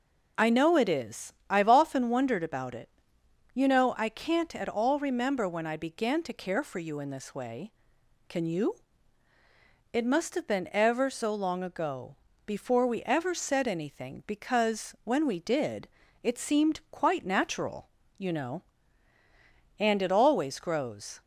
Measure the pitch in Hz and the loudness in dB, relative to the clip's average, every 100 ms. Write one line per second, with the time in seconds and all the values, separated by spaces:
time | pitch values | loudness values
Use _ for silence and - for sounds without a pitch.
0 | _ _ _ - 226 233 302 339 208 147 | _ _ _ 0 4 6 6 4 4 0
1 | 110 - - _ _ 202 202 254 311 277 | -2 -12 -16 _ _ 4 8 8 8 0
2 | 240 240 269 202 160 135 131 - - _ | 0 0 2 0 -2 -6 -6 -10 -14 _
3 | _ _ _ _ _ 247 269 262 254 - | _ _ _ _ _ 0 4 4 4 0
4 | 220 - - 339 330 - 196 202 240 285 | -6 -6 0 0 0 -6 -6 0 0 2
5 | 285 240 254 277 190 170 160 156 165 - | 0 -2 -2 0 -2 -2 -6 -6 -8 -4
6 | 226 311 320 - - 202 302 190 165 147 | -2 -2 -4 -10 -4 -4 -4 -8 -8 -6
7 | 143 135 - 143 123 117 196 _ _ _ | -6 -10 -10 -10 -10 -10 -12 _ _ _
8 | _ _ _ 180 165 170 269 466 _ _ | _ _ _ -4 -2 0 -2 -2 _ _
9 | _ _ _ _ _ _ _ _ _ 240 | _ _ _ _ _ _ _ _ _ -4
10 | 240 294 330 359 - 196 180 202 220 240 | 0 0 0 -8 -2 -4 -2 2 2 4
11 | 269 - 220 208 190 180 185 - 156 131 | -2 -2 -4 -2 -2 -4 -6 -6 -6 -6
12 | 123 - _ _ - 202 - 247 247 226 | -12 -18 _ _ -8 -8 2 2 2 -2
13 | - 285 359 349 - 269 240 170 147 - | 0 0 0 -4 -2 0 0 -4 -8 -10
14 | 131 123 - 208 - 247 226 220 - - | -14 -14 -12 -12 0 2 2 -2 -10 -14
15 | - 269 311 175 - 269 143 104 - _ | -2 0 0 -2 0 0 0 -4 -12 _
16 | _ _ 214 240 - 294 311 302 _ - | _ _ -4 -4 0 4 4 0 _ 0
17 | 302 381 - 202 339 - 131 - - _ | 0 0 0 0 0 -4 -6 -8 -16 _
18 | _ _ 190 160 123 160 _ _ _ _ | _ _ -6 -4 -4 -8 _ _ _ _
19 | _ _ _ _ _ _ _ _ 214 202 | _ _ _ _ _ _ _ _ 0 2
20 | 185 190 277 247 135 - - 160 123 104 | 2 6 6 4 -2 -6 -4 -4 -4 -10
21 | - - | -16 -16